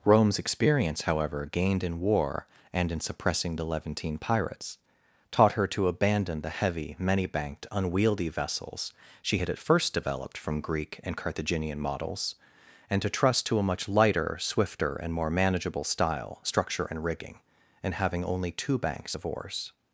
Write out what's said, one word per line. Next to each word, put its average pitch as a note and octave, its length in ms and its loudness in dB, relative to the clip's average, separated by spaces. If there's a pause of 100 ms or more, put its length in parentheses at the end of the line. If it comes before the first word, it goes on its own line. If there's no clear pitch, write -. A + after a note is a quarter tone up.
Rome's G#2+ 360 8
experience, A#2 640 0
however, D2+ 420 0
gained F#2 380 2
in E2+ 160 -2
war F2 480 0 (260)
and F2 180 0
in E2 80 -2
suppressing - 560 -2
the D#2+ 100 -4
Levantine D#2 520 -4
pirates, - 640 -4 (500)
taught G#2+ 240 8
her G2+ 140 2
to F#2 220 2
abandon F#2 520 2
the D#2 80 -6
heavy, D#2+ 480 -2
many F#2+ 280 2
banked, D2 440 -6
unwieldy F#2+ 600 2
vessels - 640 -6 (280)
she - 180 0
had E2+ 120 0
at D#2+ 80 -4
first - 380 2
developed C2+ 420 -4
from D2+ 240 -4
Greek D#2 420 -4
and F2+ 140 -4
Carthaginian D#2 600 -4
models, D2 560 -6 (560)
and G2 100 2
to G#2 80 -2
trust - 380 2
to A2+ 100 2
a G#2 60 2
much F#2+ 260 0
lighter, F#2+ 500 4
swifter, - 560 -2
and E2 200 -4
more D#2+ 160 0
manageable F2+ 520 0
style, D2+ 600 -2
structure - 420 0
and D#2+ 180 -6
rigging, - 360 -4 (420)
and F#2+ 140 -2
having F2 280 -2
only F2+ 280 -2
two - 260 -2
banks - 400 -4
of D#2+ 100 -8
oars. - 500 -8 (180)